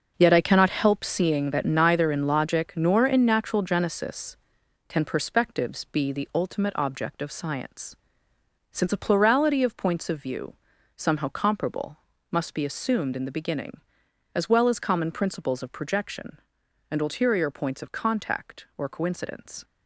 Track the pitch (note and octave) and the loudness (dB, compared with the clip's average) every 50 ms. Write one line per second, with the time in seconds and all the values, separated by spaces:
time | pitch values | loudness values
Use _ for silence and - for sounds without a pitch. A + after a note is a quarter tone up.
0 | _ _ _ _ F3 E3+ E3+ E3+ - - G3 F#3+ F#3+ F#3 - - - G#3+ G#3 - | _ _ _ _ 6 8 8 6 6 6 6 6 6 6 4 2 4 4 2 2
1 | - - - - F3+ E3 D3+ C#3+ C#3+ C#3+ C#3 C#3+ - D#3+ D#3 D#3+ E3 E3+ E3+ E3+ | -2 -8 -2 0 2 2 2 2 0 0 -2 0 0 2 4 4 6 4 4 4
2 | E3 D#3 D3 C#3+ C#3+ C#3+ D3 D3+ D3+ D#3 - D#3+ D#3+ - - E3 D#3+ E3+ F#3 A3 | 2 0 0 0 0 2 2 2 2 0 0 -2 -2 -4 -4 0 2 2 4 4
3 | B3 C4+ C4+ C4 B3 A#3 A3 A3 - - - G#3 F#3+ - F3+ F3 F3+ E3 - - | 4 4 4 2 4 4 2 0 0 0 -2 -2 0 0 0 0 0 -2 -4 -6
4 | - - - - - - - _ _ _ _ _ _ _ _ _ _ _ - D#3+ | -8 -8 -8 -12 -14 -16 -18 _ _ _ _ _ _ _ _ _ _ _ -2 -2
5 | D#3 - - D3+ - - - A#3 A#3+ - _ - B2+ B2+ C#3 - - _ - D3+ | -2 0 -2 -4 -4 0 0 -2 -2 0 _ -4 -4 -4 -6 -12 -16 _ -4 -2
6 | C#3 C#3 C3+ C#3 C#3 _ - E3+ F#3 F#3 - - G3 G3+ - - C#3+ C#3 C#3 - | -2 -2 -4 -6 -8 _ -2 -2 -2 -2 -2 -2 -2 -2 -2 -2 -4 -4 -4 -6
7 | A#2 D#3+ _ - D3 D3+ - - - D#3+ D3+ C3 - - _ - - - - _ | -8 -8 _ -8 -10 -10 -8 -8 -6 -6 -4 -6 -6 -10 _ -16 -18 -18 -18 _
8 | _ _ _ _ _ _ _ _ _ _ _ _ _ _ _ - F#3 F3+ G#3 - | _ _ _ _ _ _ _ _ _ _ _ _ _ _ _ -2 -2 -2 -2 -4
9 | - - G3+ G3 G#3 A3 A#3+ C#4 D#4 D4+ C#4+ C4+ B3+ A#3 - - - F#3 F3 E3 | 2 2 4 4 6 4 4 4 2 2 2 2 0 -2 -2 -2 -2 -2 -2 -2
10 | - - E3 D3 - C3 B2 - C2+ - - _ _ _ _ _ _ _ _ - | -4 -6 -6 -6 -6 -6 -6 -6 -8 -10 -12 _ _ _ _ _ _ _ _ -2
11 | - E3+ D#3 D3 C#3+ C3+ _ - - G#3 G#3+ - - B2 - G1+ - - D3+ _ | 0 0 0 2 -2 -6 _ 0 0 0 0 0 -4 -4 -4 -6 -8 -8 -10 _
12 | _ _ _ _ _ _ - E3+ D#3+ - _ D#3 C#3+ C#3 - - - - B3+ G#3+ | _ _ _ _ _ _ -4 -4 -4 -2 _ -4 -4 -4 -6 -6 -2 0 0 0
13 | D3 C3 B2 B2+ C3 C#3 C3+ D#3+ D#3+ - D#3+ C3+ - - - - _ _ _ _ | 0 -2 -4 -4 -6 -6 -6 -6 -4 -4 -4 -4 -6 -8 -14 -16 _ _ _ _
14 | _ _ _ _ _ _ _ F3 E3+ - A3+ A#3 A#3+ B3 A#3 - - - F#3 E3+ | _ _ _ _ _ _ _ -4 2 4 4 4 4 2 0 0 0 0 0 0
15 | D#3+ E3 - - G#3 F#3+ - - - C3 B2+ B2 - B2 - - C#3 D3 - G3+ | 0 -2 -2 -2 -2 -2 -2 -4 -2 -2 -2 -2 -6 -12 -8 -10 -4 -2 -2 -4
16 | G3+ - - - - - - - _ _ _ _ _ _ _ _ _ _ D#3 D3+ | -4 -6 -12 -12 -12 -14 -16 -18 _ _ _ _ _ _ _ _ _ _ -4 -2
17 | D3+ D3+ - - B3 B3+ A3 F#3 D#3+ C#3+ - - - C3+ C3+ - D3+ - - - | -2 -4 -2 0 2 2 2 2 0 -2 -2 -4 -4 -4 -4 -6 -10 -12 -10 -4
18 | - A3 A3+ G#3 - - - - - - - - - _ _ - D3 C#3 - - | -2 -2 -2 -2 -2 -4 -4 -4 -6 -14 -20 -20 -20 _ _ -8 -8 -8 -4 -4
19 | E3 F3+ F3 - - - - - _ - - - - _ _ _ _ | -4 -4 -2 -4 -8 -8 -10 -12 _ -16 -18 -18 -18 _ _ _ _